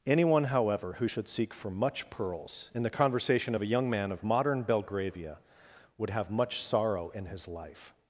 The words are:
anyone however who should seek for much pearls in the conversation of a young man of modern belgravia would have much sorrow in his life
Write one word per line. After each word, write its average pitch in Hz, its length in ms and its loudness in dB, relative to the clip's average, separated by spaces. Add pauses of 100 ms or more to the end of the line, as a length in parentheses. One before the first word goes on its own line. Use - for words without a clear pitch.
anyone 156 400 6
however 107 480 2
who 120 140 -2
should 107 220 -2
seek - 260 -2
for - 160 -8
much 107 400 -2
pearls - 640 -8
in 117 100 -2
the 113 80 0
conversation 123 640 2
of 104 80 0
a 104 40 0
young 120 240 2
man 101 220 0
of 90 120 -6
modern 127 380 2
belgravia 98 800 -2 (580)
would 107 120 -2
have 98 200 -2
much 120 320 0
sorrow 104 480 0
in 98 160 -8
his 92 220 -12
life 82 480 -12 (140)